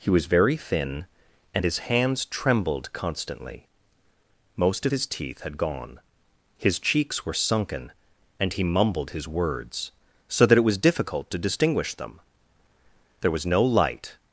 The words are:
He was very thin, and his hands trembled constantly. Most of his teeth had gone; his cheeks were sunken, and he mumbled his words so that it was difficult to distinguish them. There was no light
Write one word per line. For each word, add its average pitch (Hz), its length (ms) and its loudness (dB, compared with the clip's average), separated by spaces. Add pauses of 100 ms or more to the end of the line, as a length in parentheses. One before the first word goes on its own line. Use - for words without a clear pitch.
He - 80 0
was 87 160 4
very 101 320 4
thin, 73 480 -4 (480)
and 90 100 -2
his 87 140 0
hands 127 480 -2
trembled 85 680 0
constantly. 64 760 -8 (920)
Most 92 300 0
of 131 60 0
his 135 140 -2
teeth - 360 -10
had 76 160 -10
gone; 65 420 -6 (580)
his - 220 0
cheeks - 460 -2
were 80 80 -6
sunken, 98 580 -4 (480)
and 95 140 -2
he 98 100 -2
mumbled 87 480 0
his 78 160 -8
words 78 640 -6 (380)
so - 160 6
that 113 120 8
it 117 60 6
was 107 140 2
difficult 98 540 0
to 90 140 -4
distinguish 120 500 0
them. - 260 -12 (960)
There 90 120 2
was 78 140 -2
no 90 160 4
light 95 540 2 (180)